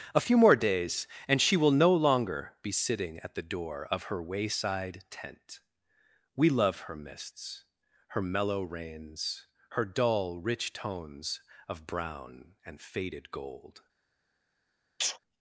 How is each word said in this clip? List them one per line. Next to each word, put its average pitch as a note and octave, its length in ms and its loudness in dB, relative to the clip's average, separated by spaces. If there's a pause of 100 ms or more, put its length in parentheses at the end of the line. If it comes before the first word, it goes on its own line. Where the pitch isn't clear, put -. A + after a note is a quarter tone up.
(140)
A D3 60 6
few A#3+ 180 4
more G#3+ 200 10
days F#2+ 500 0 (200)
and C3+ 140 4
she - 160 4
will D3+ 140 6
no E3 240 6
longer B2 680 2
be G2+ 100 -4
sitting F#2 480 -2
at - 140 -12
the E2+ 140 -8
door D#2+ 420 -4
of F#2 140 -2
her F2+ 180 -4
wayside F#2+ 880 -4
tent. - 500 -16 (760)
We D#3 120 6
love A2 320 4
her D#2+ 160 -10
mists, - 680 -14 (440)
her G2+ 140 -2
mellow G2 400 -2
rains, D#2+ 840 -10 (240)
her A#2 140 -2
dull, G2 540 0
rich A2+ 340 -4
tones E2 680 -8 (260)
of D#2+ 200 -10
brown D2 680 -8 (100)
and D#2 160 -14
faded F2 500 -8
gold. - 520 -12 (1600)